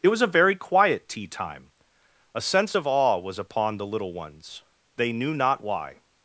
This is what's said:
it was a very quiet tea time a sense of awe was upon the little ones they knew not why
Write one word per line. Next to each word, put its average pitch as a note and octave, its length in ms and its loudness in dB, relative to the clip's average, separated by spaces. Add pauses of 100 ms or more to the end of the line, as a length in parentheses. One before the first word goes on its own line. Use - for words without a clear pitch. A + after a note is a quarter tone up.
it F#3 60 6
was A3 120 2
a A#3+ 60 4
very F3+ 280 4
quiet F#3 520 2
tea G#2 200 -10
time D2 440 -10 (640)
a A2+ 60 -4
sense G3+ 340 0
of E3+ 120 0
awe C3+ 320 2
was F#2 200 -8
upon G#2+ 400 -4
the G2+ 80 -6
little G2+ 260 -6
ones D#2 500 -14 (340)
they A#2+ 160 0
knew C3 220 -2
not C3+ 300 0
why E2+ 380 -6 (240)